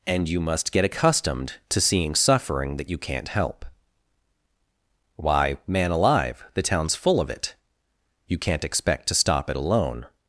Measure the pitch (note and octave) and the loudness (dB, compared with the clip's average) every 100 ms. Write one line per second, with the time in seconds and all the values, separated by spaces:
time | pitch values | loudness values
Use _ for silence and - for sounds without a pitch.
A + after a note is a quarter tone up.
0 | - F2+ E2 F2 D#2+ D#2+ - F#2+ F#2+ - | 0 0 0 0 0 -2 0 2 0 2
1 | E3 D#3 - B1+ C2 - _ G#2 - F#2+ | 2 2 -2 -4 -6 -10 _ 0 2 2
2 | D#2 D2+ - C3+ - C#2 C#2 C#2+ D2+ E2+ | 2 2 4 2 2 -2 -2 -4 -6 -8
3 | - C2 - G#2+ E2+ - - - _ _ | -6 -6 -4 -2 -2 -4 -16 -18 _ _
4 | _ _ _ _ _ _ _ _ _ _ | _ _ _ _ _ _ _ _ _ _
5 | _ - D#2 D2 C#2 C#2 - F#2 F2+ E2 | _ -6 0 2 2 -2 -2 0 2 4
6 | G#2+ C#3+ B1+ A#1+ - - - F2+ D#2+ - | 4 4 0 -8 -6 -4 0 0 0 0
7 | F3+ D#3+ C#2+ - - - _ _ _ _ | 2 2 0 -6 -10 -12 _ _ _ _
8 | _ _ _ E2+ - D#2 - - - D2 | _ _ _ -2 0 -2 -2 -2 0 -2
9 | - - - D2 C#2 C2+ D2 A2 C#2+ A#1 | -2 0 2 0 0 -4 0 0 0 -4
10 | A#1+ _ | -14 _